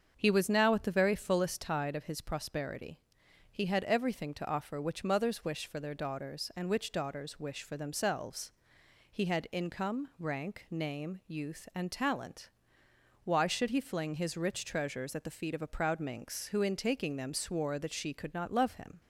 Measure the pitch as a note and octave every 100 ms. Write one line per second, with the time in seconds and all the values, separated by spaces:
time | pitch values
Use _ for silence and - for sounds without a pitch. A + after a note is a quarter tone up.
0 | _ - G#3 G3 F#3 G#3 A3 A3 - F#3+
1 | F#3+ G3+ - F#3 F3+ - - D#3 C#3+ D3+
2 | - D3+ - D#3 - D3+ C#3 - - -
3 | _ _ _ - _ - F#3+ G3 - A#3
4 | B3+ - D3 D3 - D3+ - D3 D3+ -
5 | F#3+ G3 A#3 A3 E3 D3 - D3+ D3 D3
6 | C#3+ C3+ C#3 D3 - - F3+ A3 - F3
7 | C#3 C#3+ D3 - D3+ C#3 - D3 D3 D3
8 | G#3 D3 - - - _ _ - - -
9 | _ - F#3 E3+ - F3+ F3 - G3 A#3+
10 | C#4+ - D#3+ C#3 E3 - - E3 D3+ C#3+
11 | D#3 F#3 - D#3 D3 D#3+ - F#3 F3+ -
12 | C#4 F#3 B2 - - _ _ _ _ _
13 | _ _ - E3 D#3+ - B3 C4 - E3+
14 | D#3 D3+ E3+ E3 F3 - - E3 C#3+ C3
15 | C3 D#3 E3 - D#3+ D#3 D#3+ - D#3+ D#3+
16 | C#3+ A2+ - - - G#3 G3+ F#3+ A3 C4
17 | D#3+ C#3 C3 D3 - E3+ D3 C#3+ D#3 -
18 | D#3 - D#3 F3 F3 A3+ B3+ - - F3